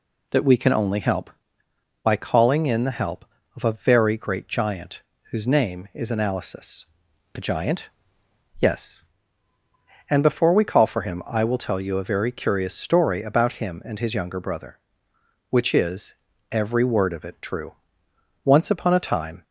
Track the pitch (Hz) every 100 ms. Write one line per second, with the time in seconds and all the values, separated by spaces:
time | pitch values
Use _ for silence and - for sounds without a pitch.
0 | _ _ _ 135 143 127 131 123 101 104
1 | 120 92 - _ _ _ _ _ _ _
2 | 110 107 - 120 117 151 156 113 127 -
3 | 98 87 _ _ _ - 120 110 - 120
4 | 110 110 - 98 - - 107 95 85 -
5 | _ _ _ 113 110 147 107 90 95 -
6 | 113 110 107 95 - - - - - _
7 | _ _ _ - - 82 92 180 - _
8 | _ _ _ _ _ - 107 - - -
9 | _ _ _ _ _ _ _ _ _ -
10 | _ 143 147 - 165 190 208 127 110 -
11 | 98 87 - 110 113 123 - 95 95 95
12 | 92 101 117 - - 98 92 - - 175
13 | 139 92 107 120 120 - 104 82 - 107
14 | 117 107 90 92 92 82 64 _ _ _
15 | _ _ _ _ _ 123 - 143 87 92
16 | - _ _ _ _ 113 107 120 127 110
17 | 95 82 87 - - 87 76 _ _ _
18 | _ _ _ _ - 143 - 190 185 180
19 | - 85 80 85 _